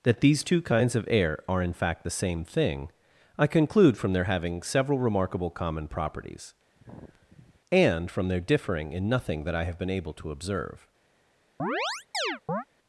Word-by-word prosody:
That 120 -4 +3
these 145 0 +6
two 170 +1 +2
kinds 120 -2 +3
of 115 - -1
air 90 -9 +2
are, 90 0 0
in 90 -1 -2
fact, - - -3
the - - -5
same 85 -4 -2
thing, 90 - -2 0.5
I 150 - +5
conclude 160 - +6
from 100 -3 -1
their 90 -1 +1
having 85 -1 -2
several 135 0 +1
remarkable 95 -6 -1
common 80 -3 -6
properties, - - -8 1.2
and 140 - +4
from 95 -1 -3
their 90 -1 0
differing 90 - -1
in 95 +4 -3
nothing 110 -12 -1
that 85 -1 -3
I 85 - -1
have 85 -2 -6
been 95 0 -5
able 90 -5 -4
to 80 -1 -11
observe. 95 +7 -7
95 Hz, 160 wpm, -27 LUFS, 85-125 Hz, 1.2 s, these